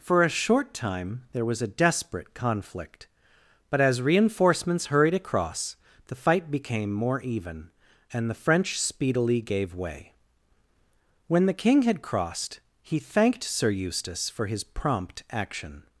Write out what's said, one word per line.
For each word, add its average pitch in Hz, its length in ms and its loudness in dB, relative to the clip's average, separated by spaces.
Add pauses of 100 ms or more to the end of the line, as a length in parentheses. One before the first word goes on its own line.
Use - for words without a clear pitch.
For 175 220 4
a 165 60 4
short 262 440 0
time 95 480 -6 (100)
there 117 140 -2
was 117 160 -2
a 107 140 -6
desperate - 580 0
conflict, 101 720 -6 (640)
but 139 100 0
as 131 220 4
reinforcements 175 880 2
hurried 151 260 4
across, - 640 -4 (320)
the - 80 -10
fight 170 340 0
became 113 420 -4
more 117 300 -2
even 87 480 -8 (440)
and 117 160 -2
the 113 60 -4
French 170 420 0
speedily 123 640 0
gave 98 340 -4
way. 87 380 -10 (1160)
When 175 180 4
the 190 80 2
king 254 300 4
had 220 180 0
crossed - 600 -6 (200)
he - 160 -4
thanked 220 460 2
Sir - 260 -2
Eustace 92 580 -6
for 110 200 -6
his 104 160 -6
prompt - 580 -4 (100)
action. 85 520 -8 (160)